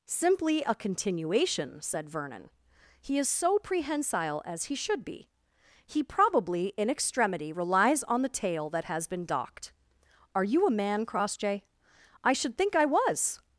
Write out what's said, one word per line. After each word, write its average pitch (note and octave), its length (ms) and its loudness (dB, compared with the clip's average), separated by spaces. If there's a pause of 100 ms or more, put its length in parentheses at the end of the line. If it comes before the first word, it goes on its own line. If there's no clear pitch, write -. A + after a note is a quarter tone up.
"Simply D#4+ 580 2
a A3 120 0
continuation," F3 1040 -2
said D#3 280 -6
Vernon. C#3+ 400 -8 (500)
"He C#4 180 -4
is C#4 120 0
so F#4+ 300 2
prehensile C#4 880 -2
as E3+ 200 -6
he C#4+ 100 -6
should C4 300 -4
be. - 240 -12 (560)
He D4+ 180 -2
probably G3+ 720 2
in G#3+ 120 2
extremity F#3 640 -2
relies F#3 540 2
on A#3+ 180 0
the C4 80 0
tail D#3+ 420 -2
that E3 140 -2
has E3 220 -4
been F3+ 180 -6
docked. - 480 -4 (640)
Are F#3+ 80 4
you C4+ 240 4
a D#4 40 4
man, G#3 340 0
Crossjay?" G3+ 580 -2 (600)
"I B3+ 100 4
should C4+ 240 -2
think G4 180 2
I D4+ 100 6
was!" D4+ 560 0 (180)